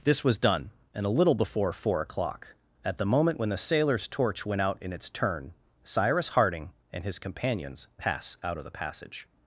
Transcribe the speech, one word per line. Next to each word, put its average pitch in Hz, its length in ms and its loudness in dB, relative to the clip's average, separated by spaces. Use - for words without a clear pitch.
This 147 200 4
was 123 160 4
done, 87 320 2
and 104 100 -2
a 101 40 2
little 147 260 6
before 104 360 0
four 90 300 0
o'clock, - 540 -6
at 95 140 -2
the 101 80 0
moment 147 320 4
when 110 120 0
the 101 80 0
sailor's 151 500 2
torch - 400 -2
went 101 120 0
out 98 220 0
in 92 120 -6
its - 180 -8
turn, 82 420 -2
Cyrus 143 460 0
Harding 87 420 2
and 87 100 -8
his 95 160 -4
companions 87 800 -6
pass - 440 -4
out 87 160 -4
of 73 60 -10
the - 80 -12
passage. - 580 -10